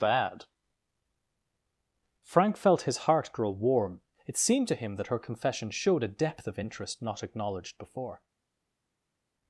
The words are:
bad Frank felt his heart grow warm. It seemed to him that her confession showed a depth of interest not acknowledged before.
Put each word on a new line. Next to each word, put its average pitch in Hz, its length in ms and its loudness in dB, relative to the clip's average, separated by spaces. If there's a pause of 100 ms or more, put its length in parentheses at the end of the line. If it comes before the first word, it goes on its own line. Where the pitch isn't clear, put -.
bad 107 440 0 (1800)
Frank 190 280 4
felt 180 260 6
his 131 140 -2 (100)
heart 156 240 2
grow 107 180 -2
warm. 101 520 2 (260)
It - 100 -6
seemed 254 300 2
to 151 80 0
him 101 220 -6
that 101 100 -4
her 120 100 0
confession 117 540 -4
showed 165 320 2
a 107 40 -2
depth 156 380 -4
of 107 140 -6
interest - 420 -8
not 110 220 -6
acknowledged 101 560 -6
before. 113 420 -12 (1300)